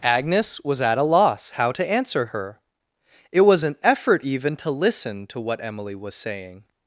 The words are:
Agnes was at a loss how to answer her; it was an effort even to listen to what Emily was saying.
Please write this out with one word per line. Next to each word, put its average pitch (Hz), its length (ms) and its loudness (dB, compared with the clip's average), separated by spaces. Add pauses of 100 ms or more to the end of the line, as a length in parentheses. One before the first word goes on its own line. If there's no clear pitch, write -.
Agnes 147 600 0
was 139 180 -2
at 113 160 2
a 135 60 0
loss 160 480 2
how 120 200 0
to 175 200 -4
answer 202 360 -2
her; 104 340 -10 (720)
it 180 100 6
was 196 220 8
an 147 200 -2
effort 226 420 2
even 135 320 -2
to - 140 -6
listen 131 560 -2
to - 140 -10
what 113 220 -4
Emily 104 320 -10
was 98 200 -10
saying. 95 500 -8 (220)